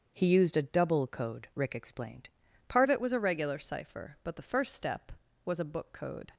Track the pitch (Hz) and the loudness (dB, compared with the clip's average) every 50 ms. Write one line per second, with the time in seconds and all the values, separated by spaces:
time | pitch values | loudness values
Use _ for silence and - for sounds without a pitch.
0 | _ _ _ - 185 180 180 185 185 160 - 156 143 - - 175 175 160 165 147 | _ _ _ 2 4 6 8 6 6 6 4 0 -2 2 2 2 4 4 4 2
1 | 135 123 - - 123 117 113 117 113 - _ - 139 123 - 117 - - - - | 2 0 -2 -6 -4 -4 -6 -10 -14 -12 _ -4 -4 -2 -4 -6 -8 -6 -6 -6
2 | 120 113 117 123 - - _ _ _ _ _ _ _ _ - 247 262 262 285 - | -8 -8 -10 -16 -20 -20 _ _ _ _ _ _ _ _ 4 6 6 6 4 2
3 | 233 247 247 240 208 190 175 151 151 143 139 143 - - 147 127 139 - - - | 2 0 0 2 2 0 0 0 -2 -2 -2 -6 -6 -8 -8 -8 -8 -10 -12 -12
4 | 85 - - _ _ 170 - - - - - 254 269 - - - - 147 - - | -12 -12 -16 _ _ -10 -10 -10 -8 -2 0 0 0 0 -4 -4 -4 -4 -4 -4
5 | _ - - - _ _ _ _ _ 175 180 156 165 147 151 160 - _ - - | _ -16 -20 -20 _ _ _ _ _ -4 -2 -2 -4 -4 -4 -8 -8 _ -14 -10
6 | 147 131 127 110 - - - | -10 -8 -8 -10 -12 -14 -18